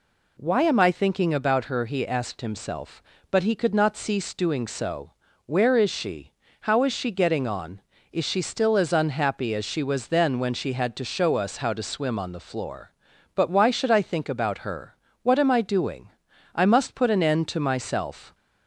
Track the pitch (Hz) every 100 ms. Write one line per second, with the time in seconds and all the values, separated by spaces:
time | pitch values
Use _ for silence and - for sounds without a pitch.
0 | _ _ _ - 147 208 330 240 180 -
1 | 196 185 170 147 135 135 123 127 113 135
2 | 110 127 120 - 117 104 - 78 69 -
3 | _ _ _ 190 190 226 233 208 208 -
4 | - 208 - - 175 143 113 - 101 76
5 | 73 _ _ _ - 165 233 247 208 -
6 | 101 78 69 _ _ _ - 226 269 -
7 | 247 185 175 156 123 98 82 98 _ _
8 | _ 165 - 190 - - 220 220 165 165
9 | 156 139 143 - 120 107 104 - 139 139
10 | 120 160 160 123 127 120 139 123 123 -
11 | 123 - 170 123 98 - 127 107 104 -
12 | 135 110 90 87 - 113 87 67 - _
13 | _ _ _ - 165 185 226 240 247 220
14 | - 165 143 123 110 98 107 82 - _
15 | _ _ 240 262 269 247 202 196 127 67
16 | - _ _ _ _ - 190 240 - -
17 | 240 202 160 156 160 165 143 131 - 110
18 | 78 - - _ _ _